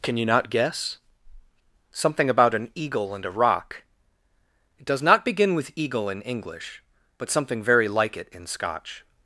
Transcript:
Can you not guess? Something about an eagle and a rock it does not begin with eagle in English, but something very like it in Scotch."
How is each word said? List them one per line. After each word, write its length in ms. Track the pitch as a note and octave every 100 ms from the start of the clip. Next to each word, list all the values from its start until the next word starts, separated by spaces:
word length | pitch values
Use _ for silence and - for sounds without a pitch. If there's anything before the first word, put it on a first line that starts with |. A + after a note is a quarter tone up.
Can 160 | - A#2+
you 80 |
not 240 | A2+ A#2+ G#2+
guess? 480 | A#2 C3+ - - - _ _ - - _ _ _ _ _
Something 360 | - D#3+ D3+ C#3
about 280 | A#2+ A#2+
an 160 | G#2+ A#2
eagle 400 | - D3+ A2+ G2+
and 120 | G2+
a 60 | F#2+
rock 520 | G2 A#2+ F2+ - - _ _ _ _ _ _ _ _ _ _
it 60 |
does 180 | - C#3
not 220 | D#3 A3
begin 280 | B3+ G3 G3+
with 180 | E3+ C3
eagle 340 | - D3 B2 G2+
in 140 | G2
English, 580 | G#2+ A#2+ F2+ E2 - - _ _ _ _
but 100 | A#2+
something 320 | D3+ C3+ A2+
very 260 | G#2+ A#2+ G#2+
like 300 | G#2+ A2 -
it 100 | F2+
in 160 | F2+ F2
Scotch." 580 | - F2+ D#2+ - - _ _